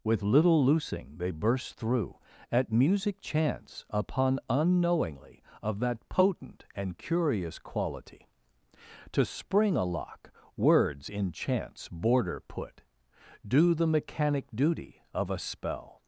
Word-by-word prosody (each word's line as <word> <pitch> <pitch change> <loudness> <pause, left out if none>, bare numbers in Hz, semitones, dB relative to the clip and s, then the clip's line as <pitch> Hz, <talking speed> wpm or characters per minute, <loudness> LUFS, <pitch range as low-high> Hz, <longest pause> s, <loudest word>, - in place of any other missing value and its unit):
With 110 -2 +1
little 150 - +6
loosing 130 - 0
they 90 +1 -2
burst 115 +10 -1
through, 120 0 -2 0.3
At 120 0 +2
music 190 - +2
chance 155 0 -2
upon 130 +5 0
unknowingly 155 - +1 0.2
Of 105 -1 -3
that 120 -1 -2
potent 185 0 0
and 95 -3 -5
curious 145 - -1
quality - - -6 0.8
To - - +3
spring 205 -1 +1
a - - +2
lock: 90 -2 -7 0.3
words 70 +4 +3
in 100 -3 -2
chance - - -4
border 115 +8 +1
put - - -11 0.6
Do 155 +10 +5
the 165 0 +1
mechanic 150 -2 0
duty 150 +9 -1
of - - -2
a - - -2
spell. - - -6
130 Hz, 125 wpm, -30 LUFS, 105-160 Hz, 0.8 s, little